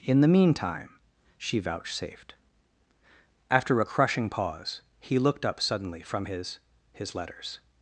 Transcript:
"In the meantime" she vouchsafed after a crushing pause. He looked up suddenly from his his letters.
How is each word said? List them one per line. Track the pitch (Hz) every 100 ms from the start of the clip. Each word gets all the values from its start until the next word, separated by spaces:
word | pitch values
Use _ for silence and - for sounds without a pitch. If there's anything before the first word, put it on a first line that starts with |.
"In | - 135
the | 147
meantime" | 185 185 143 92 - - _ _ _ _ _
she | - 113
vouchsafed | 90 82 - - - - - - _ _ _ _ _ _ _ _ _ _ _
after | 127 - 120
a |
crushing | 107 - 135 - 107
pause. | - 92 80 90 - _ _
He | - 131
looked | 139 -
up | 113 -
suddenly | - 107 98 85
from | - 107 98
his | 92 90 - _ _ _
his | - 104 90
letters. | 85 - - - _ _